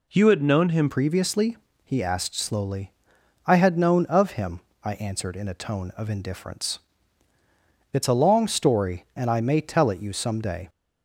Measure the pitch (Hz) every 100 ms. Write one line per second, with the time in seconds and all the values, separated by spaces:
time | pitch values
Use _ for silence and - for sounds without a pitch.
0 | _ 180 214 185 143 143 180 165 147 -
1 | 147 180 180 208 220 233 _ _ _ 131
2 | 90 92 - - - 107 98 98 98 _
3 | _ _ _ _ - 175 185 170 175 175
4 | 170 180 196 - 92 87 _ _ 107 101
5 | 104 92 95 90 104 90 - 101 92 -
6 | 110 101 92 90 - - - - _ _
7 | _ _ _ _ _ _ _ _ _ 139
8 | - 123 165 220 214 - 147 113 95 90
9 | _ - 123 117 117 156 156 165 135 90
10 | 104 95 120 110 107 87 90 _ _ _